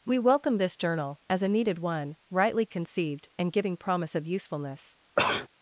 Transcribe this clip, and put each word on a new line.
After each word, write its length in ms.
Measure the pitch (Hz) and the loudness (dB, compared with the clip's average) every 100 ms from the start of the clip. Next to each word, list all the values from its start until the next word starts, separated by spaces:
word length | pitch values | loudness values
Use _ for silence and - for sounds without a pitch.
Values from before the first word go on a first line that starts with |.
We 140 | - 254 | 2 4
welcome 400 | 240 277 294 220 | 6 4 4 2
this 180 | 185 | 0
journal, 460 | - 175 165 139 143 - | 0 -2 0 -4 -8 -2
as 140 | 185 | 0
a 60 | 196 | 2
needed 300 | 208 220 170 | 2 2 -2
one, 360 | 170 160 143 156 _ | -2 -2 -4 -10 _
rightly 340 | 185 214 226 | 0 2 2
conceived 640 | 220 180 165 - 165 143 - - | -2 -4 -4 -2 -2 -4 -10 -4
and 140 | 175 | 0
giving 240 | 202 196 | 0 -2
promise 400 | 175 - 180 165 | -4 -2 -2 -2
of 100 | 165 | -4
usefulness. 760 | 156 185 - 151 139 135 - - _ - - - - _ | -4 -6 -4 -6 -6 -8 -10 -12 _ 0 0 -2 -6 _